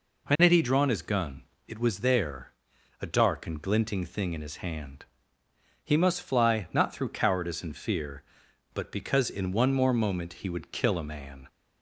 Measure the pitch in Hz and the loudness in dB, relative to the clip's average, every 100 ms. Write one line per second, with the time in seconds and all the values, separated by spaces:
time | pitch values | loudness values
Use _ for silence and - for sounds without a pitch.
0 | _ _ - 143 170 175 123 135 143 110 | _ _ -2 4 6 6 4 2 2 0
1 | - 104 76 67 - _ - 110 117 95 | 0 -2 0 -6 -16 _ -14 0 0 2
2 | 120 127 78 67 - _ _ _ _ _ | 2 2 0 -6 -14 _ _ _ _ _
3 | 80 117 110 80 92 78 95 107 110 98 | -2 2 2 2 -4 -6 0 2 2 -2
4 | 87 - 92 82 73 - 90 80 69 69 | -2 -4 -4 -4 -8 -6 -6 -6 -8 -14
5 | - _ _ _ _ _ _ _ - 151 | -20 _ _ _ _ _ _ _ -2 2
6 | 180 - - 127 117 110 98 139 196 - | 2 0 0 2 4 2 0 -2 -2 -2
7 | 131 - 107 92 87 82 85 73 - 92 | -6 0 2 2 -2 -4 -6 -6 -2 -2
8 | 73 69 _ _ _ _ _ - 92 104 | -2 -10 _ _ _ _ _ -8 -6 -8
9 | - 139 123 104 95 98 131 135 131 120 | 0 0 0 -2 -2 2 2 2 2 2
10 | 107 90 85 - 95 87 80 - 120 90 | 0 -2 -4 -6 -6 -6 -8 -2 0 0
11 | 76 76 69 67 67 _ _ _ | -4 -8 -10 -14 -18 _ _ _